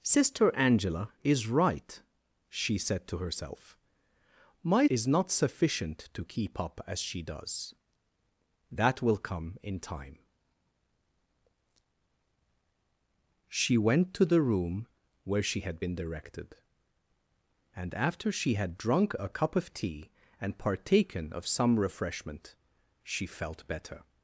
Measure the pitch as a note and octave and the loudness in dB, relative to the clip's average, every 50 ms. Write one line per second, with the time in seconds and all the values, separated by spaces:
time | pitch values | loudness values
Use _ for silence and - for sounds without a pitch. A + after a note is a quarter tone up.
0 | _ - - C#4+ C#4 - - - A3 F#3 - C3 C3+ B2+ B2 G#2 F#2+ F#2 D#2+ D#2+ | _ 4 4 4 4 4 2 4 4 4 4 4 6 6 6 6 4 0 -2 -2
1 | G#2 - _ _ _ C#3 D3 B2+ G#2+ A2 A#2 D3 F3+ F3 F2+ - _ - - - | -6 -8 _ _ _ 2 2 2 2 0 2 4 4 4 2 -2 _ -14 -20 -20
2 | _ _ _ _ _ _ _ _ _ _ - - - - G#2+ G2+ - - G#2 F#2+ | _ _ _ _ _ _ _ _ _ _ -8 -6 -2 0 0 0 0 -2 -2 -2
3 | - - - E2+ F#2 E2+ - - - C#2 - - - - - _ _ _ _ _ | -4 -6 -6 -4 -4 -4 -6 -6 -8 -10 -10 -14 -16 -20 -20 _ _ _ _ _
4 | _ _ _ _ _ _ _ _ - _ _ _ - E3 F#3 A#3+ C#4+ C#4+ - A#2 | _ _ _ _ _ _ _ _ -20 _ _ _ 0 4 6 6 6 6 4 4
5 | A2 C3 C#3 F3 F#3+ - - - - C3+ - - E3+ D#3 - - F#2+ D#2+ D#2+ - | 4 4 4 4 4 2 2 2 2 2 2 2 0 2 2 -2 -4 -4 -6 -10
6 | - - _ - F2 - - B2 G#2+ F#2+ _ - F2 E2+ _ - - - F#2 - | -14 -12 _ -10 -10 -6 -4 -4 -4 -2 _ -6 -6 -6 _ -12 -10 -8 -6 -6
7 | - - - F2 E2 - D#2+ D2 - - - - - - - _ _ _ _ _ | -6 -6 -8 -8 -8 -8 -10 -10 -10 -10 -10 -10 -10 -12 -16 _ _ _ _ _
8 | _ _ _ _ _ _ _ _ _ _ _ _ _ _ A#2+ G#2 G#2+ B2+ C3 - | _ _ _ _ _ _ _ _ _ _ _ _ _ _ -2 2 2 2 2 2
9 | B2+ A#2 G#2+ G2 - - G2 E2 D#2+ E2+ F#2 - - G#2 F#2+ F2+ - - F2 D#2 | 2 2 2 2 0 -6 -6 -6 -6 -8 -10 -10 -8 -8 -8 -8 -8 -10 -10 -10
10 | C#2+ C#2 - _ _ _ _ _ _ _ _ _ _ _ _ _ _ _ _ _ | -12 -16 -18 _ _ _ _ _ _ _ _ _ _ _ _ _ _ _ _ _
11 | _ _ _ _ _ _ _ _ _ _ _ _ _ _ _ _ _ _ _ _ | _ _ _ _ _ _ _ _ _ _ _ _ _ _ _ _ _ _ _ _
12 | _ _ _ _ _ _ _ _ _ _ _ _ _ _ _ _ _ _ _ _ | _ _ _ _ _ _ _ _ _ _ _ _ _ _ _ _ _ _ _ _
13 | _ _ _ _ _ _ _ _ _ _ - - - - B2+ A2+ G#2 A2 B2 E3 | _ _ _ _ _ _ _ _ _ _ -4 -4 0 2 2 4 4 4 4 4
14 | F3+ F#3 - - G3 D#3+ E3+ E3+ D3 B2+ G#2+ F#2 F2 E2+ F2+ G2+ A2+ _ _ _ | 2 0 2 0 2 4 4 4 4 4 2 2 0 -2 -4 -6 -8 _ _ _
15 | _ _ _ _ _ F#2+ G2 G#2 G#2 - - F#2+ - F#2 E2+ E2 F#2 F2+ F2+ F2 | _ _ _ _ _ -2 -2 0 0 -2 -4 -4 -6 -6 -6 -4 -4 -4 -4 -4
16 | F2 E2 D#2+ D2+ - - - - - - - _ _ _ _ _ _ _ _ _ | -6 -6 -8 -8 -12 -12 -14 -14 -14 -14 -20 _ _ _ _ _ _ _ _ _
17 | _ _ _ _ _ _ _ _ _ _ _ _ _ _ _ F#2 F#2 F2+ - G2 | _ _ _ _ _ _ _ _ _ _ _ _ _ _ _ -10 -8 -8 -4 -2
18 | A#2+ D3+ - _ - A3 F#3+ - - D3 A2+ G2+ G2+ F2+ F2 - - A2 C3 F3 | -2 -2 -2 _ -4 -4 -4 -2 0 0 0 0 -2 -4 -6 -4 0 0 2 2
19 | G#3 G3+ - - G2 - _ - D#3 D#3+ - F#3 - - _ - - F#2 D#2 D2+ | 2 0 -2 -6 -8 -8 _ -2 -4 0 0 -2 -4 -4 _ -6 -6 -6 -6 -8
20 | D2+ _ _ _ _ _ _ _ - G2 - - - G#2+ F#2+ - _ - F#3+ G#3+ | -14 _ _ _ _ _ _ _ -8 -8 -8 -4 -2 -2 -2 -2 _ 2 2 2
21 | G3+ - - F#2 D#2+ D#2 - E2 - - - - B2 A#2+ A#2 A2 G2 F#2 - - | 2 2 -4 -6 -6 -6 -8 -8 -4 -4 -2 2 4 4 4 4 2 0 -2 -4
22 | G2 E2+ - - - D#2 D#2 D#2+ - - _ _ _ _ _ _ _ _ _ _ | -6 -6 -6 -8 -10 -12 -12 -12 -16 -20 _ _ _ _ _ _ _ _ _ _
23 | _ - - - F#2+ - - - E2 D#2+ E2 - - - E2+ E2 - - D#2 D2+ | _ -8 -6 -6 -6 -8 -8 -8 -8 -8 -8 -12 -8 -8 -8 -8 -8 -14 -16 -16
24 | C2+ _ _ _ | -18 _ _ _